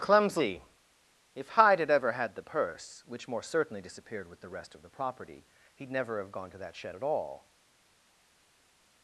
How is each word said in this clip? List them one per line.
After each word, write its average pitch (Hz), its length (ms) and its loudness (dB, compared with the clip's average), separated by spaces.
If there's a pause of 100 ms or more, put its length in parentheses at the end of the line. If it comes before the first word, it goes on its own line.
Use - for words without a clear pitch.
Clumsy! 180 600 4 (720)
If 131 140 -12
Hyde 202 300 8
had 151 120 2
ever 127 220 4
had 117 200 -4
the - 80 -10
purse, - 640 -6
which 120 240 -12
more 117 140 -4
certainly 139 400 -2
disappeared 95 460 -12
with 87 120 -20
the 95 80 -16
rest 87 260 -12
of 78 80 -20
the 85 60 -20
property, 92 580 -8 (300)
he'd 131 160 -12
never 117 280 -2
have 98 120 -8
gone 95 200 -8
to 98 60 -18
that 90 160 -10
shed 87 220 -12
at 92 80 -12
all." 92 460 -4 (1600)